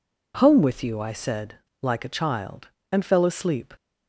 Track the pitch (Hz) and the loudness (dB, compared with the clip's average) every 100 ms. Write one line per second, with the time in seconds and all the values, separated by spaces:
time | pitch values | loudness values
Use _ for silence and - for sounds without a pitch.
0 | _ _ _ - 277 294 143 - 123 110 | _ _ _ 4 6 6 4 0 -8 -6
1 | 107 110 - 107 107 - _ _ 131 117 | -8 -8 -6 -6 -8 -18 _ _ -4 -4
2 | - - 160 117 98 - - _ _ 196 | -6 -4 -4 -4 -6 -14 -20 _ _ -4
3 | - 185 175 - 180 131 - - _ _ | 2 2 2 0 -4 -4 -6 -20 _ _